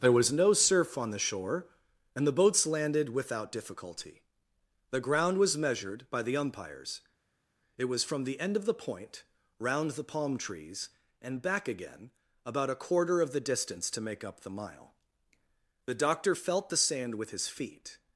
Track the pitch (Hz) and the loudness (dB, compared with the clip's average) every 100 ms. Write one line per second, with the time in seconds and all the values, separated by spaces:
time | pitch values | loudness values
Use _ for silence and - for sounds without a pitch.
0 | 127 120 117 147 196 208 - 185 160 - | 8 8 6 6 6 6 6 6 2 -2
1 | 113 104 - 101 95 165 - _ _ _ | -4 -2 -2 -2 -4 -4 -6 _ _ _
2 | _ 127 143 131 196 - 156 156 151 151 | _ 0 2 6 6 6 2 2 2 2
3 | 139 127 131 113 107 113 - 98 90 82 | 2 -2 -2 -6 -4 -8 -10 -12 -12 -12
4 | 80 78 _ _ _ _ _ _ _ 131 | -14 -18 _ _ _ _ _ _ _ -4
5 | 127 147 175 190 196 147 151 113 98 110 | 2 2 4 4 4 4 0 -2 -4 -10
6 | 131 123 113 139 143 107 80 69 65 - | -6 -4 -2 -2 -2 -6 -12 -12 -12 -12
7 | _ _ _ _ _ _ _ - 127 123 | _ _ _ _ _ _ _ -6 -4 -2
8 | - 147 131 135 180 208 202 - - 92 | -2 -2 -4 -4 -2 0 -2 -4 -6 -8
9 | 104 - _ _ _ _ 117 143 160 135 | -10 -18 _ _ _ _ 0 0 0 -4
10 | 139 156 147 127 - 85 78 98 - _ | -6 -4 -2 -2 -6 -10 -10 -12 -12 _
11 | _ _ 123 131 180 196 - 95 82 65 | _ _ -10 -6 -2 -2 -2 -6 -10 -14
12 | 117 _ _ _ 123 127 135 127 - 175 | -20 _ _ _ -4 -2 0 -2 2 2
13 | 175 175 151 139 123 123 - 90 - - | 4 2 2 0 0 -2 -2 -6 -6 -4
14 | 110 104 104 - 98 98 101 73 60 _ | -6 -6 -10 -10 -12 -10 -10 -12 -20 _
15 | _ _ _ _ _ _ _ _ - 120 | _ _ _ _ _ _ _ _ -8 0
16 | 147 160 196 170 - 180 196 160 - 143 | 2 2 2 0 0 -2 0 0 0 0
17 | 123 107 110 98 - - 131 - - - | -4 -6 -6 -6 -8 -6 -8 -8 -20 -20
18 | _ | _